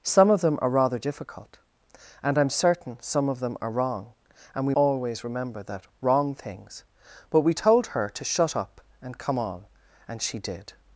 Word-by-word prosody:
Some 195 +1 +7
of 205 -4 +4
them 160 -4 +2
are 130 - +2
rather 130 -1 +2
difficult: 140 +4 -9 0.6
and 140 +1 +1
I'm 145 -2 +4
certain 140 -4 +1
some 140 +3 0
of 135 -2 -4
them 125 -1 -5
are 115 - -4
wrong 120 -2 -3 0.4
and 135 - -2
we 140 - +1
always 130 -6 +1
remember 120 -3 -6
that 100 -1 -11
wrong 140 +2 +2
things' - - -14 0.5
But 160 - +6
we 165 +2 +3
told 220 +6 +5
her 100 - -2
to - - -9
shut 165 -2 +1
up 100 -1 -6 0.2
and 125 -1 -13
come 140 -3 -2
on, 100 -4 -6 0.4
and - - -10
she - - -2
did. - - -10
130 Hz, 185 wpm, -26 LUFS, 120-145 Hz, 0.6 s, Some